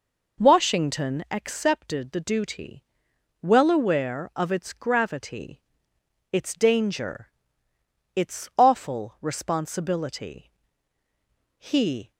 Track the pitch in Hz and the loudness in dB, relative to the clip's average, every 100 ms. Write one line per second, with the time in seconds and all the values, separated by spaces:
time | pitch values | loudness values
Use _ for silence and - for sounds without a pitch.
0 | _ _ _ - 226 349 - 185 151 147 | _ _ _ 4 6 6 4 0 0 -2
1 | 135 139 - 208 - - 302 311 - 147 | -4 -4 -6 -8 -8 -2 0 0 -4 -8
2 | 131 180 165 220 208 - 78 - _ _ | -6 -8 -4 -4 -4 -10 -14 -16 _ _
3 | _ _ _ _ 170 233 311 339 220 151 | _ _ _ _ 4 6 6 2 2 0
4 | 127 127 175 - 175 190 - - 240 240 | 0 -6 -8 -4 -2 -2 -6 -8 0 0
5 | 226 143 - 113 76 - _ _ _ _ | 0 -6 -10 -12 -12 -16 _ _ _ _
6 | _ _ _ 190 - - 226 226 214 - | _ _ _ -4 -4 2 4 4 -2 -4
7 | 104 - - _ _ _ _ _ _ _ | -8 -10 -18 _ _ _ _ _ _ _
8 | _ - 175 - - - 254 254 - 123 | _ -4 -4 -8 -6 6 6 6 -4 -8
9 | 107 _ 151 - - 160 156 - 165 175 | -8 _ -8 -6 -4 -4 -4 -6 -4 -4
10 | 147 - 95 67 - _ _ _ _ _ | -4 -10 -12 -14 -20 _ _ _ _ _
11 | _ _ _ _ _ _ - 294 208 123 | _ _ _ _ _ _ -2 0 2 -2
12 | - | -8